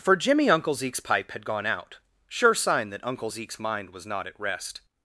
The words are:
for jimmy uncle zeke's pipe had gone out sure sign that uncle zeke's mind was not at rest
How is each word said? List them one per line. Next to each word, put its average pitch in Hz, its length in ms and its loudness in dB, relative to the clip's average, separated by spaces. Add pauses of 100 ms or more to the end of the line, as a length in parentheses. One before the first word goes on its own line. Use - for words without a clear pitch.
for 190 140 6
jimmy 269 340 4
uncle 160 240 4
zeke's 127 260 -4
pipe - 340 0
had 107 120 -10
gone 107 220 -4
out 98 320 -4 (300)
sure 233 260 4
sign 135 380 0
that 101 160 -8
uncle 117 240 -4
zeke's 110 300 -10
mind 104 340 -4
was 92 120 -14
not 98 220 -4
at 85 100 -14
rest 101 440 -6 (240)